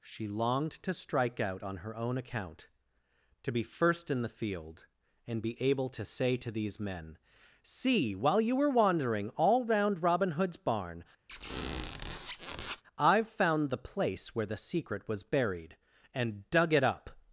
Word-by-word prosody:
She 110 - -8
longed 120 +9 0
to 185 - -1
strike 125 -7 -1
out 95 -1 -2
on 95 -1 -7
her 110 +5 -10
own 120 +3 -2
account, 110 -10 -7 0.8
to - - -2
be 115 -1 0
first 170 +3 +1
in 130 -4 0
the 115 - -3
field, 85 -7 -7 0.4
and 115 -2 -3
be 115 +2 -5
able 135 -1 +2
to 110 - -8
say 125 +2 0
to 120 -1 -7
these 105 -1 -4
men: 85 -6 -8 0.5
"See, 220 - +2
while 200 - +4
you 235 +3 +2
were 290 +2 +4
wandering 155 - +3
all 235 - +4
round 205 -5 +2
Robin 175 +1 +3
Hood's 175 +2 -1
barn, 85 -6 -3 1.9
I've 220 +2 +6
found 165 -9 +2
the 125 - -2
place - - -4
where 110 -2 -1
the 110 +1 -5
secret 105 - -3
was 105 -2 -4
buried, 95 - -1 0.4
and 105 -5 -3
dug 165 -1 +5
it 145 -3 +7
up!" 110 -8 -1
120 Hz, 160 wpm, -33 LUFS, 105-170 Hz, 1.9 s, it